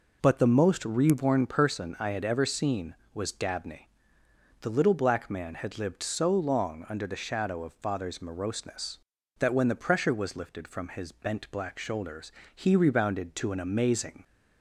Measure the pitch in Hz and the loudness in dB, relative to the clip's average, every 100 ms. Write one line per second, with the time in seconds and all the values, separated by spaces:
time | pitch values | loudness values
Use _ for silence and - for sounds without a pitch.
0 | _ _ 139 - 123 120 175 - 113 113 | _ _ 2 6 6 8 6 4 -2 2
1 | 151 135 135 135 123 - 147 - 85 82 | 4 4 2 2 2 2 2 0 -8 -4
2 | 104 101 107 120 131 - 151 113 82 - | -4 -2 -2 0 0 0 -2 -2 -6 -14
3 | _ 107 95 - 98 90 78 78 _ _ | _ -6 -6 -4 -4 -4 -6 -14 _ _
4 | _ _ _ _ _ _ 117 113 185 170 | _ _ _ _ _ _ -4 2 2 4
5 | 127 117 - 95 85 82 107 107 104 - | 2 0 -2 -8 -8 -8 -10 -6 -6 -6
6 | - - 165 196 147 131 92 78 - 107 | -8 -2 0 0 0 0 -2 -6 -10 -8
7 | 98 95 - 113 104 87 82 _ 107 98 | -6 -8 -6 -4 -4 -4 -10 _ -6 -4
8 | 92 - 87 85 104 - - - 101 - | -6 -8 -10 -6 -6 -6 -12 -12 -12 -12
9 | _ _ _ _ 131 127 127 113 - 180 | _ _ _ _ 0 2 2 0 0 2
10 | - 110 98 90 87 - 82 - 87 - | 2 0 -4 -6 -10 -12 -10 -10 -8 -10
11 | 85 - 104 107 - 101 92 - - 110 | -12 -8 -6 -6 -6 -8 -8 -10 -6 -6
12 | 90 78 - - - - 185 190 170 120 | -6 -10 -16 -20 -20 -2 4 6 6 4
13 | 104 95 87 - 110 92 90 104 123 113 | 2 0 -4 -4 -4 -2 -2 2 2 2
14 | - - - _ _ _ | -2 -14 -20 _ _ _